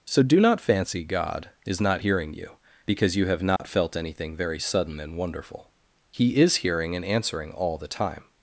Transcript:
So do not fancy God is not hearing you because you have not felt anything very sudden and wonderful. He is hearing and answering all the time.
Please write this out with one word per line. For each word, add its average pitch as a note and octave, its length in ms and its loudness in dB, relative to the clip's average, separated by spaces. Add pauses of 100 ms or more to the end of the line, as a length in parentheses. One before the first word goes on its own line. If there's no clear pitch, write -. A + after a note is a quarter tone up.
So - 180 4
do C#3 160 6
not A3+ 220 4
fancy F#2+ 420 0
God E2 460 -4 (160)
is F#2+ 160 -2
not F#2+ 200 0
hearing F#2 360 0
you E2 180 -14 (340)
because G2 300 2
you G2 100 2
have F2+ 160 0
not F#2+ 240 0
felt F2 300 0
anything D#2+ 400 -6
very E2 220 -4
sudden D#2+ 400 -2
and D#2 180 -10
wonderful. E2 540 -8 (400)
He B2 260 2
is E3+ 200 6
hearing E2 400 -2
and F2+ 80 -6
answering F#2 480 -2
all E2+ 260 -4
the D2+ 100 -12
time. - 360 -4 (180)